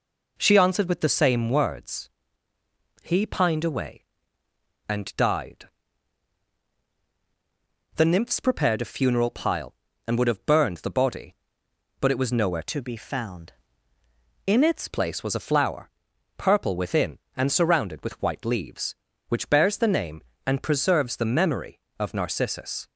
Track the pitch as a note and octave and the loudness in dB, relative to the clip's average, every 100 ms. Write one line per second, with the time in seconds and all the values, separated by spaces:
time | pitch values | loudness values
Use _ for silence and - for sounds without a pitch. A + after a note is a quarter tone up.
0 | _ _ _ _ - G3+ F#3 F#3 F3+ F3 | _ _ _ _ 4 6 6 2 -2 0
1 | - - D3 A#2+ A#2 C3+ G#2+ B1+ - - | 0 2 2 2 2 2 0 -4 -10 -12
2 | - _ _ _ _ _ _ _ _ _ | -14 _ _ _ _ _ _ _ _ _
3 | - F3+ G#3+ - F3 D#3 E3 C3 D#2 - | -2 0 0 0 2 2 -2 -2 -6 -12
4 | _ _ _ _ _ _ _ _ - G#2 | _ _ _ _ _ _ _ _ -6 -6
5 | G2 - A#2 F2 B1+ - - _ _ _ | -6 -2 0 0 -6 -16 -20 _ _ _
6 | _ _ _ _ _ _ _ _ _ _ | _ _ _ _ _ _ _ _ _ _
7 | _ _ _ _ _ _ _ _ _ - | _ _ _ _ _ _ _ _ _ 0
8 | D#3+ F3+ A#3+ - - - C3+ A2 A#2 - | 2 2 0 -2 -2 0 0 0 -4 0
9 | B2+ A#2+ A#2+ - - F2 B1+ _ _ _ | 0 2 0 0 -2 -2 -6 _ _ _
10 | - A#2 B2 A2 - D#3 B2+ F2+ G2+ G#2+ | -4 0 0 0 2 2 2 -2 -4 0
11 | C3 - A1+ _ _ _ _ _ _ _ | 0 -2 -14 _ _ _ _ _ _ _
12 | C3+ B2+ B2 A#2+ G2 E2+ - D3 B2 A2+ | 0 0 0 0 0 -2 -4 -8 -6 -10
13 | - C3+ A2 F2+ E2+ _ _ _ _ _ | -6 -6 -6 -10 -16 _ _ _ _ _
14 | _ _ _ _ - A3+ D#4 D#4+ - - | _ _ _ _ 0 4 4 0 -6 -2
15 | F2 - G#2+ G2+ - D3 B2 B1+ - _ | -2 -2 -4 -4 0 0 0 -4 -16 _
16 | _ _ _ - - G3+ - F2+ F2+ D#3+ | _ _ _ -2 2 4 2 0 0 0
17 | F#2+ C#2+ _ - C3+ - E3 D#3+ G2+ D#2+ | 0 -4 _ -2 0 2 2 2 0 -6
18 | - - F2+ E2 A2+ A#2+ C2 - - - | -8 -2 -4 -2 -4 -4 -4 -10 -10 -10
19 | _ _ _ A#2 - D3 F#3 - A3+ D#3+ | _ _ _ -4 2 4 4 2 0 2
20 | E2 D#2 - _ - C3+ - C#3+ - E3+ | -2 -10 -16 _ -2 -2 0 0 2 2
21 | B2 - A2+ C3 F3+ G#2+ A1+ - _ _ | 0 -2 0 2 0 -2 -6 -16 _ _
22 | G#2 G2+ F2+ - B2 - - - - | -4 -2 -4 -2 -4 -4 -10 -12 -12